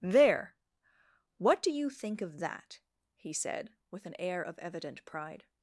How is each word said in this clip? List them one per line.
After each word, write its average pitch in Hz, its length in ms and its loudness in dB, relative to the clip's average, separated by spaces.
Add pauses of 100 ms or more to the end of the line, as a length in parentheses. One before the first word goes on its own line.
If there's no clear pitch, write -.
"There! 202 540 6 (800)
what 247 240 4
do 359 100 2
you 294 180 -2
think 214 320 -8
of 156 180 -8
that?" - 400 -8 (360)
he 156 180 -10
said, - 360 -4 (220)
with 190 140 -12
an 165 120 -10
air 180 240 -4
of 175 200 -6
evident 170 460 -10
pride. 156 400 -12 (180)